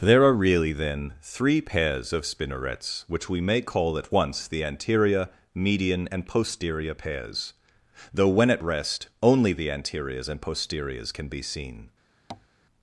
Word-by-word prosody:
There 120 Hz, +7 st, +9 dB
are 135 Hz, -1 st, +9 dB
really, 90 Hz, -7 st, +3 dB
then, 70 Hz, -2 st, -4 dB
three 140 Hz, -, +2 dB
pairs 75 Hz, -, -1 dB
of -, -, -2 dB
spinnerets 65 Hz, -1 st, -5 dB
which -, -, -5 dB
we 90 Hz, -2 st, -1 dB
may 105 Hz, +7 st, +2 dB
call 80 Hz, -8 st, -1 dB
at -, -, -11 dB
once -, -, +1 dB
the 80 Hz, 0 st, -3 dB
anterior, 95 Hz, +6 st, +2 dB, 0.2 s
median 95 Hz, -1 st, 0 dB
and 95 Hz, -2 st, -5 dB
posterior 90 Hz, -7 st, -2 dB
pairs, -, -, -6 dB, 0.6 s
though 95 Hz, 0 st, +4 dB
when 115 Hz, +6 st, +6 dB
at 120 Hz, -, +2 dB
rest 80 Hz, -3 st, -2 dB
only 120 Hz, -4 st, +7 dB
the 80 Hz, -3 st, -3 dB
anteriors 70 Hz, -2 st, -5 dB
and -, -, -7 dB
posteriors 70 Hz, -4 st, -4 dB
can 75 Hz, -, -9 dB
be 70 Hz, 0 st, -9 dB
seen. 70 Hz, -2 st, -8 dB
85 Hz, 150 wpm, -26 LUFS, 75-100 Hz, 0.6 s, There